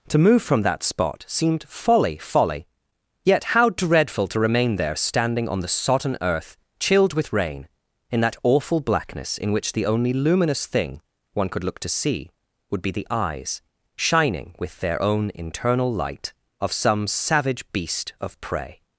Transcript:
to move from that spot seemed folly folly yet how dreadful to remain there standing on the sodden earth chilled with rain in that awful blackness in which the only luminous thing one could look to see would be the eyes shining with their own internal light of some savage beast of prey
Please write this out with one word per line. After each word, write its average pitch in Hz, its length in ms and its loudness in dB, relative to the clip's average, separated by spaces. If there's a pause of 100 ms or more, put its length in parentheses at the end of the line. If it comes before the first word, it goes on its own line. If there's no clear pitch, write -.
to - 80 2
move 202 240 8
from 117 220 0
that 90 200 0
spot - 440 -4
seemed 160 380 -2
folly 123 520 2
folly 80 480 0 (600)
yet 190 300 2
how 233 120 6
dreadful 160 600 2
to 110 120 -2
remain 113 380 2
there 78 180 -2
standing 117 520 -2
on 95 120 -2
the 85 80 -4
sodden 131 540 0
earth 85 340 -2 (240)
chilled 196 340 2
with 151 200 -2
rain 76 340 -2 (420)
in 117 120 2
that 113 200 0
awful 139 380 2
blackness 80 580 -4
in 104 140 -2
which - 220 -2
the 107 120 -2
only 120 280 2
luminous 156 520 0
thing 71 360 -2 (320)
one 95 160 0
could 87 140 -4
look 92 160 -4
to - 100 -8
see 90 420 -4 (380)
would 95 120 -2
be 95 100 -2
the - 180 -4
eyes 82 520 -4 (340)
shining 120 600 0
with - 220 -8
their 85 220 0
own 104 320 0
internal 120 600 -2
light 71 380 -6 (280)
of 98 120 -2
some 104 340 2
savage 135 680 -2
beast - 480 -6
of - 200 -8
prey 71 400 -8 (180)